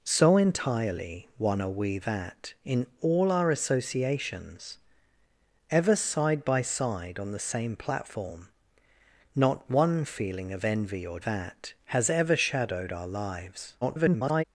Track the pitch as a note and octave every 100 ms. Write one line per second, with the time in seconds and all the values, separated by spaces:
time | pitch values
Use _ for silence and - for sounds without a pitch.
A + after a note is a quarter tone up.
0 | - - D#3+ G3 G3 - C#3 A2+ A2 F2
1 | F2 E2 - - G#2+ G2 F#2+ G2 G2+ G2
2 | A2+ G#2 F2 - - - - B2 B2+ _
3 | E3 E3+ F#3+ F3+ E3+ C#3+ - C3 - C3
4 | B2+ C#3+ - F#2 E2+ E2+ - - _ _
5 | _ _ _ _ _ _ _ D#3+ F3 G#3+
6 | - - D3+ D#3 C3+ C3 B2 - B2+ F#2+
7 | F2 F2+ G2+ G2+ - A#2+ A#2 G#2 - C3+
8 | - - F#2 E2 F2 _ _ _ _ _
9 | _ _ _ C3+ C3 - - C3 E3 E3
10 | D3 - G2+ F#2 F#2 F#2+ A2 G#2+ G2+ G2
11 | F2 F2 - G#2 F2+ - - - - B2+
12 | A#2 E3 E3 D#3+ - C#3 A#2 F2+ F#2 F2+
13 | F2+ G2+ G2+ F2+ F2+ - - - B2+ D#3
14 | E3 C#3 C3+ D#3+ D#3+